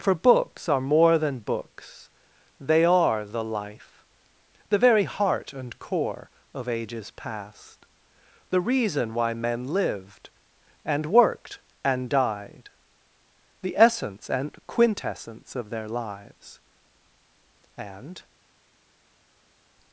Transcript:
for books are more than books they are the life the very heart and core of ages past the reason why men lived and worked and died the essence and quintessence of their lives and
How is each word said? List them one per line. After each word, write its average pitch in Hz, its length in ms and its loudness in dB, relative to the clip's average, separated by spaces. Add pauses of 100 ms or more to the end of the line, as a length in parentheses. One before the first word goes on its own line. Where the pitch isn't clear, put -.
for 190 140 2
books 185 520 2
are 135 140 2
more 160 380 4
than 147 180 -2
books - 720 -8 (500)
they 156 240 2
are 165 400 2
the 107 200 -6
life 107 640 -8 (640)
the 202 80 2
very 220 240 6
heart 156 500 -2
and 131 240 -10
core - 540 -4 (240)
of 127 120 -4
ages 113 480 -6
past - 680 -12 (640)
the 180 120 2
reason 175 520 0
why 117 220 0
men 120 320 -2
lived 127 600 -4 (540)
and 151 220 -2
worked 180 540 2 (260)
and 127 240 0
died 113 600 -2 (920)
the 190 160 -4
essence 147 500 4
and 135 380 -2
quintessence 127 920 -2
of 113 140 -6
their 110 180 -6
lives 107 720 -8 (1200)
and 110 460 -12 (1700)